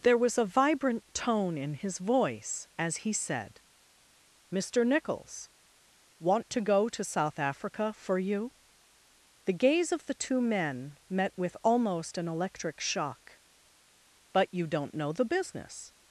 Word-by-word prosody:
There 245 0 +8
was 245 0 +3
a 235 - +5
vibrant 265 - +3
tone 200 -9 0
in 145 +2 -5
his 185 +4 -5
voice 185 - 0
as 165 +4 -2
he 215 - 0
said, - - -3 0.9
"Mister 195 +6 +1
Nichols, 290 +7 -1 0.7
want 190 +7 +2
to 250 - -1
go 205 +1 +4
to 215 - -5
South 150 -4 -1
Africa 205 +9 -2
for 190 -3 -2
you." 205 +6 -2 0.9
The 190 -3 0
gaze 315 +6 +5
of 345 -4 -2
the 275 - -3
two 260 -1 0
men 145 - -1
met 190 +1 0
with 180 -2 -3
almost 215 -8 +2
an 175 -2 -3
electric 175 +3 -4
shock. - - -3 1.0
"But 190 0 +5
you 180 -2 -2
don't 155 -4 -3
know 150 -1 -2
the 255 - +2
business!" 360 +9 -4
195 Hz, 145 wpm, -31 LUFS, 165-240 Hz, 1.0 s, There